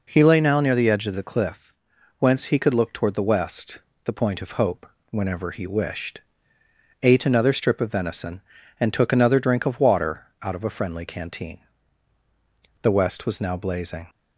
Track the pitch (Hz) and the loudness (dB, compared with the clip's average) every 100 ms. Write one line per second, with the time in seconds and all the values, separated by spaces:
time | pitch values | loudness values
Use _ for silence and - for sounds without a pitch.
0 | _ 156 156 160 151 143 143 123 117 104 | _ 6 6 6 4 2 2 2 2 2
1 | 107 95 - 123 92 - _ _ _ _ | -2 -6 -4 -4 -4 -6 _ _ _ _
2 | _ _ 127 131 - 139 151 120 113 - | _ _ 2 2 0 0 2 2 -2 0
3 | 110 101 101 104 85 - - - _ _ | -2 0 0 0 0 -8 -12 -16 _ _
4 | - - 110 95 - - 101 - - _ | -8 -2 -2 -2 -8 -2 -2 -2 -16 _
5 | _ 110 95 90 90 - 90 104 85 - | _ -4 -2 -4 -6 -8 -4 -4 -4 -6
6 | - - _ _ _ _ _ _ _ _ | -12 -14 _ _ _ _ _ _ _ _
7 | 131 127 139 120 123 135 - - 110 98 | 4 6 4 4 2 2 -2 -2 -2 -2
8 | 87 - 85 90 _ - - _ 117 - | -4 -6 -8 -12 _ -20 -20 _ -2 0
9 | 120 123 120 135 127 123 135 123 131 95 | 2 4 4 2 2 0 -2 2 2 2
10 | 80 78 _ _ 101 90 107 - 92 82 | -2 -6 _ _ -8 -6 -6 -6 -6 -6
11 | 85 - 85 - 82 78 _ _ _ _ | -10 -10 -10 -10 -12 -14 _ _ _ _
12 | _ _ _ _ _ _ _ _ 113 101 | _ _ _ _ _ _ _ _ 0 2
13 | 90 - - 104 95 90 95 90 85 82 | 0 -2 -6 -6 -6 -6 -6 -6 -6 -10
14 | 85 _ _ | -16 _ _